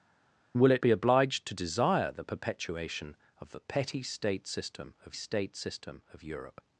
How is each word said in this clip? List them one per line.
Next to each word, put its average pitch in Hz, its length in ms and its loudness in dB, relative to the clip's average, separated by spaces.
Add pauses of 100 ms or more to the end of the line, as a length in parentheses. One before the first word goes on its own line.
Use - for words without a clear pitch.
(580)
Will 131 140 10
it 127 100 4
be 127 80 6
obliged 127 560 4
to 107 100 -10
desire 98 560 0
the 69 120 -12
perpetuation 82 920 -6 (260)
of 71 100 -14
the - 100 -14
petty 135 400 -6
state - 460 -4
system - 480 -10 (100)
of 90 120 -16
state - 460 -6
system - 560 -12
of - 120 -18
Europe? 69 380 -12 (180)